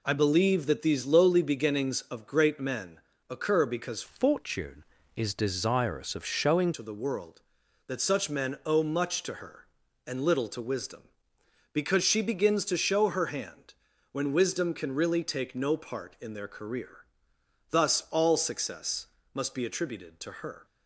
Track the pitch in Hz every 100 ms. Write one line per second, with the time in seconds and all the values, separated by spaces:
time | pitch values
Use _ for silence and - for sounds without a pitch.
0 | - 143 147 160 190 185 143 151 160 139
1 | 123 160 185 175 143 139 147 143 135 123
2 | - 120 107 147 156 147 135 120 90 80
3 | _ _ _ 127 - 196 131 120 - 110
4 | - - 269 294 - - 73 65 - _
5 | _ - 110 - 104 90 113 123 117 69
6 | - - - - 143 175 175 151 110 104
7 | 135 117 85 - _ _ _ _ - 127
8 | - 196 - 143 131 143 - 156 156 165
9 | 175 - - 101 87 - _ _ _ _
10 | - 127 151 151 110 - 113 135 107 -
11 | - _ _ _ _ _ _ 151 143 185
12 | 180 214 202 185 208 208 - 175 - 196
13 | 208 170 143 139 92 - - _ _ _
14 | _ 139 143 147 190 180 175 170 143 131
15 | 170 170 165 139 131 127 139 156 - 110
16 | 87 - 117 107 101 - 107 123 85 -
17 | _ _ _ _ _ _ _ 165 151 -
18 | - 160 165 160 - 117 - 82 - -
19 | - _ _ 139 123 127 117 - 160 104
20 | 87 80 107 95 151 85 - _